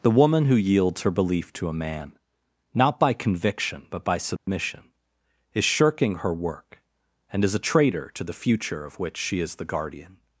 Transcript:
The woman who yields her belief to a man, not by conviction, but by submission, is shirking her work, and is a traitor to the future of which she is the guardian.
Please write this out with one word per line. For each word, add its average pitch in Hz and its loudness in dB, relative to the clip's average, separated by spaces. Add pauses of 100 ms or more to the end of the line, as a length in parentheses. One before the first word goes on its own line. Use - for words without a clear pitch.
The 120 4
woman 151 6
who 131 4
yields 98 2
her 101 2
belief 90 -2
to - -6
a 80 -4
man, 78 -8 (560)
not 131 2
by 135 4
conviction, 95 -2
but 90 -8
by 90 0
submission, - -6 (680)
is 101 0
shirking 151 2
her 85 -2
work, 85 -8 (500)
and 101 0
is 95 0
a 107 -2
traitor 98 2
to - -8
the 85 -10
future 110 -2
of 73 -14
which 90 -6
she - -4
is 82 -4
the 85 -10
guardian. 78 -8 (180)